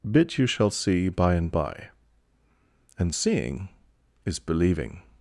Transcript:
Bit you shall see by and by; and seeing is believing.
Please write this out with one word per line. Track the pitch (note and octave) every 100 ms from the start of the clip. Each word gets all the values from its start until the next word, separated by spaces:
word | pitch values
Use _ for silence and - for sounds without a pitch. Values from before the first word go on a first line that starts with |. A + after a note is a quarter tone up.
| G#2
Bit | C3+ E3 -
you | B2
shall | - G#2+
see | - - F2+ F#2
by | F2 F2+
and | F2 E2
by; | E2+ D2 - - _ _ _ _ _ _ _ _ _ _ -
and | F2
seeing | - A3 G#2+ B1 C2+ F#2+ - _ _ _ _ -
is | E2+
believing. | - E2 F2 D#2+ A#1 E2+ - _